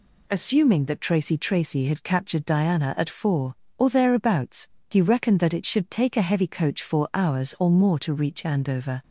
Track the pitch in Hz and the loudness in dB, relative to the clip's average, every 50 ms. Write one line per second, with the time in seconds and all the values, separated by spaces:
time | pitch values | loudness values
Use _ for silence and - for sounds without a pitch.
0 | _ _ _ _ _ _ 208 185 - - 254 294 311 269 196 147 139 127 151 - | _ _ _ _ _ _ -4 -2 -2 0 2 4 4 4 4 2 2 -2 -4 -6
1 | - - 175 156 147 - 160 147 - - 202 175 160 - - 139 131 139 151 - | -2 0 0 0 2 0 -2 -4 -2 -2 0 0 0 0 -2 -2 -2 -2 -2 -4
2 | _ - 180 180 190 - - 156 147 - 156 147 151 165 175 165 143 135 - - | _ -2 -2 -2 -2 -2 -4 -4 -2 0 0 0 2 0 0 0 -2 -2 -2 -2
3 | 165 - - - - 214 180 147 131 131 - - - - - - 254 269 - 262 | -4 -4 -6 -4 -2 0 0 0 -2 -6 -8 -14 -20 -20 -2 0 0 2 2 2
4 | 254 247 247 233 - 233 196 143 120 - - - - _ - - _ _ - 196 | 2 2 2 2 2 0 0 0 -2 -4 -8 -12 -12 _ -16 -20 _ _ 2 2
5 | 175 180 226 247 - 233 208 170 175 165 170 170 - - - 220 180 _ - - | 4 4 2 2 2 2 2 4 2 0 0 -2 -4 -2 -2 -2 -2 _ -2 -2
6 | 247 262 - 240 180 170 202 185 190 170 - - 170 147 - - - - - 151 | -2 0 0 -2 0 0 0 0 0 -4 -2 -2 -2 -2 -2 -4 -6 -2 0 0
7 | 147 - - 190 190 160 135 131 131 - - _ 185 175 175 180 196 202 170 139 | 0 0 -2 -2 0 0 0 -2 -2 -4 -2 _ 2 4 4 4 4 4 2 0
8 | - - 147 147 147 143 - - - 160 143 139 135 143 131 127 127 143 127 131 | -2 -4 -2 -2 -2 -4 -4 -6 -4 -2 -2 -2 -2 -2 -4 -4 -4 -6 -6 -8
9 | _ _ | _ _